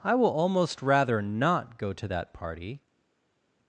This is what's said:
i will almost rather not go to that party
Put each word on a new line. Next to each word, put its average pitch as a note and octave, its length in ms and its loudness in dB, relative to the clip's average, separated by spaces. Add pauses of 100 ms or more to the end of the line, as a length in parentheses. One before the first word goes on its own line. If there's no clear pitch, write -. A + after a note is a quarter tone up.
i G3+ 120 2
will B3 160 4
almost F3+ 500 0
rather C3 400 2
not A#2 560 -2
go G2 160 -6
to G#2 140 -10
that G2+ 280 -6
party F2 480 -10 (880)